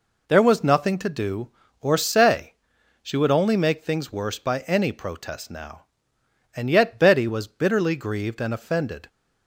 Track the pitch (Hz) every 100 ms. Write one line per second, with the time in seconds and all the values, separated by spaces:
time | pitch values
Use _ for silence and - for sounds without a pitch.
0 | _ _ _ 170 233 220 143 147 196 190
1 | 202 139 101 98 123 _ _ _ 135 156
2 | - 220 233 80 - _ _ _ _ _
3 | - 135 147 143 202 214 156 156 - 156
4 | 139 101 104 - - 131 147 190 175 -
5 | 98 82 - 80 - 82 76 78 _ _
6 | _ _ _ _ _ - 120 180 226 -
7 | 175 160 113 110 104 _ 175 220 165 160
8 | 107 104 107 113 117 113 - 170 135 71
9 | - _ _ _